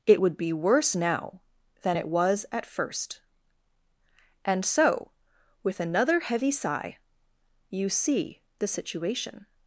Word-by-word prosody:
It 210 -4 +8
would 180 -4 +1
be 165 -1 -3
worse 190 - +4
now 170 +2 -2 0.4
than 180 -2 +1
it 165 - -3
was 180 +5 +1
at - - -4
first. - - -4 1.2
And 190 -1 0
so' 315 - +4 0.5
with 190 -1 -3
another 230 - +2
heavy 265 0 -1
sigh 285 +2 -2 0.7
'you 195 0 -3
see 280 +8 +1 0.2
the 205 - -1
situation. 205 +4 -4
195 Hz, 125 wpm, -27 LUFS, 175-240 Hz, 1.2 s, It